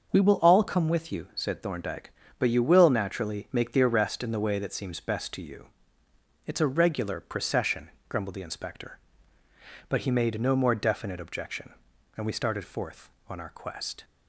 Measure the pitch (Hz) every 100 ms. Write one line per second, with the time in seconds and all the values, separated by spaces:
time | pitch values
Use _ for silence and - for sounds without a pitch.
0 | _ 190 196 196 170 190 214 185 160 165
1 | - 87 80 - - 85 101 87 82 78
2 | - _ - _ 127 120 123 180 170 120
3 | 101 - 107 104 - 120 117 135 127 113
4 | 101 - 113 110 107 101 98 - 95 85
5 | - 104 - - 76 64 - _ _ _
6 | _ _ _ _ - - 147 143 170 156
7 | 101 85 _ 101 - 131 113 82 78 _
8 | _ 113 95 95 90 - 90 - - -
9 | _ _ _ _ _ _ - - - 127
10 | 135 123 117 107 127 131 127 113 113 101
11 | 104 90 82 - 87 - - - _ _
12 | _ - 110 - 117 104 87 - 90 -
13 | - _ _ 90 82 - - - - -
14 | - _